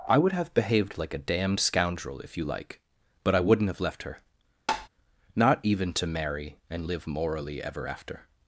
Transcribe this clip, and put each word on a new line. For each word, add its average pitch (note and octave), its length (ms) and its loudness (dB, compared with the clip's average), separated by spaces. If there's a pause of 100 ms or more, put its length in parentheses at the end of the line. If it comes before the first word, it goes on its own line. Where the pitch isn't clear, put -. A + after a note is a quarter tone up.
"I A#2 100 6
would F#3 160 4
have F3 220 -4
behaved G#2 420 2
like D#2+ 160 -4
a D#2 80 -6
damned F#2 380 0
scoundrel, F2 600 -2
if - 140 -16
you E2 80 -2
like. C2+ 380 -6 (420)
But F#2+ 120 4
I F#2 60 6
wouldn't G#2 280 4
have F2+ 140 -4
left E2+ 220 -4
her. - 180 -12 (1120)
Not A#2 300 6
even F#2+ 300 2
to - 120 0
marry D2+ 520 -4 (120)
and E2+ 160 -6
live D#2+ 240 -4
morally D2+ 540 -4
ever C#2+ 260 -8
after. - 400 -10 (220)